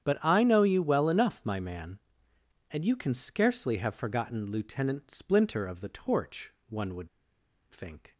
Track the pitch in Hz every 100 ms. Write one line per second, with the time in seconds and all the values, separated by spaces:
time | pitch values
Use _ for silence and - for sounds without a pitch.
0 | - 139 160 185 240 214 202 185 151 143
1 | 151 180 233 - 110 98 92 87 82 98
2 | _ _ _ _ _ _ _ 151 180 254
3 | 143 123 - - 220 240 135 104 110 -
4 | 110 120 113 117 104 107 107 - 135 139
5 | _ - - 202 214 110 92 90 98 -
6 | - 202 87 - - _ _ 107 98 90
7 | 82 _ _ _ _ _ _ - 90 78
8 | -